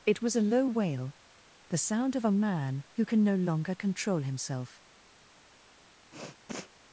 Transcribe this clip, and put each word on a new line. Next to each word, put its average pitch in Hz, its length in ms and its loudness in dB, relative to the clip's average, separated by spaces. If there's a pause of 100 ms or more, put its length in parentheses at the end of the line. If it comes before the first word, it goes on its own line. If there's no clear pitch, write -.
It 214 160 2
was 226 160 -2
a 233 60 4
low 233 240 4
wail, 165 500 -2 (540)
the - 80 -2
sound 247 400 0
of 240 80 -2
a 214 80 4
man 160 540 0 (100)
who 226 80 2
can 220 180 4
no 202 120 4
longer 175 400 0
control 190 460 -2
himself. 135 600 -6 (2250)